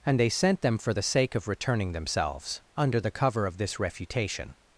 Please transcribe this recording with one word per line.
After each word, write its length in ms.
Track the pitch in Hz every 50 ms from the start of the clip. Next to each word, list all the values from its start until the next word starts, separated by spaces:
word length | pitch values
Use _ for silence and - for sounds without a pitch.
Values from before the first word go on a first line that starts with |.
| _
And 140 | 147 135 120
they 100 | 117 113
sent 320 | - - - 185 196 -
them 160 | - 131 113
for 160 | 110 - 120
the 120 | 104 101 95
sake 320 | - - 139 131 - -
of 120 | 113 -
returning 460 | 107 98 - - - 123 110 98 92 85
themselves, 680 | 80 80 - - 95 82 76 67 - - - - - _ _ _
under 240 | - 147 135 117 117
the 100 | 98 110
cover 340 | - - 139 135 104 117 104
of 120 | 95 85
this 220 | 92 104 - - -
refutation. 760 | 101 87 - - 92 - - 127 107 92 - - 76 - - _ _ _ _